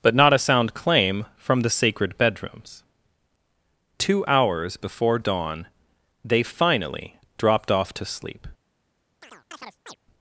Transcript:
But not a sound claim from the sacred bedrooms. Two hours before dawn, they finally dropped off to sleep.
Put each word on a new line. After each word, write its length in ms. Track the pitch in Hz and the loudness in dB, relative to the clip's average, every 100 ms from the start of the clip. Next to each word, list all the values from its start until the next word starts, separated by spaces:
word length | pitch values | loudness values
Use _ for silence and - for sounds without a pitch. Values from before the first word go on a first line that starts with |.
But 140 | - | 2
not 180 | 120 143 | 4 6
a 60 | 139 | 4
sound 340 | - 127 113 | 2 2 0
claim 520 | - - 160 95 98 107 _ | -4 0 2 2 -2 -8 _
from 240 | - 127 | -2 0
the 80 | 117 | 0
sacred 480 | - 117 - 98 - | 0 0 0 -4 0
bedrooms. 680 | 117 95 - - - - _ _ _ _ _ _ _ _ _ _ _ _ | 0 0 -16 -16 -20 -20 _ _ _ _ _ _ _ _ _ _ _ _
Two 280 | - 196 - | -2 0 2
hours 500 | 139 117 85 85 - | 2 2 -2 -6 -8
before 420 | 92 - 117 117 | -12 -2 0 0
dawn, 500 | 107 92 80 80 87 _ _ _ _ _ | -2 -4 -4 -8 -12 _ _ _ _ _
they 180 | 113 117 | 0 0
finally 800 | 120 - 170 135 76 - - _ _ - | 0 0 0 0 -4 -10 -14 _ _ -2
dropped 320 | 110 110 - | 2 2 2
off 220 | 98 95 | 0 0
to 120 | - 95 | -8 -12
sleep. 420 | - - - - - _ _ _ _ _ _ - 202 _ 302 220 _ - - _ _ | -10 -14 -14 -20 -20 _ _ _ _ _ _ -20 -20 _ -14 -14 _ -20 -20 _ _